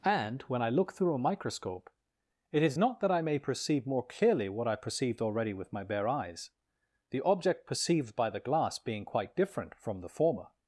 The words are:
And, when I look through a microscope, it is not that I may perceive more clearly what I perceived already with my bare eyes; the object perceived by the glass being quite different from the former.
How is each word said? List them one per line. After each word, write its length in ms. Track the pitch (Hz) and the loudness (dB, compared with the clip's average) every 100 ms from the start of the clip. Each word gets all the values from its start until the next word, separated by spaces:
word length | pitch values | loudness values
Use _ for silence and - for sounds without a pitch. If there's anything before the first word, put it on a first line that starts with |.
And, 380 | 190 202 107 131 | 2 2 0 -6
when 180 | - 123 | -4 0
I 80 | 117 | 2
look 240 | 135 185 | 2 0
through 200 | - 175 | 0 0
a 60 | 139 | 2
microscope, 680 | 139 196 120 - 98 92 - _ _ _ _ _ _ | 0 0 -4 -6 -6 -8 -12 _ _ _ _ _ _
it 120 | 151 | 2
is 160 | 160 139 | 2 4
not 240 | 240 240 | 2 2
that 100 | 196 | 0
I 100 | 175 | 2
may 180 | 156 147 | 2 -2
perceive 480 | - 127 - 147 117 | 0 -4 0 0 2
more 180 | 131 | -2
clearly 440 | - - 226 196 98 | -4 2 4 4 0
what 180 | 104 120 | -2 -2
I 80 | |
perceived 460 | 107 117 - 127 110 | -2 -4 -2 -2 0
already 320 | 110 107 110 | 0 0 -2
with 200 | 98 95 | -4 -6
my 100 | 104 | -8
bare 240 | 95 104 104 | -4 0 0
eyes; 440 | 139 90 85 - _ _ _ _ _ _ | -2 -4 -10 -16 _ _ _ _ _ _
the 100 | 127 | -2
object 440 | 165 196 185 160 - | 2 4 2 0 -4
perceived 480 | 131 - 170 120 | -4 2 2 2
by 140 | - 113 | -2 -2
the 100 | 98 | -2
glass 400 | 123 156 113 - | 0 2 0 -2
being 260 | - 107 | -6 -6
quite 300 | 101 117 98 | -4 -4 -2
different 400 | - 190 - 101 | 0 0 -2 -8
from 260 | - - 95 | -10 -8 -6
the 80 | 87 | -8
former. 400 | - 160 113 - _ | 0 0 0 -10 _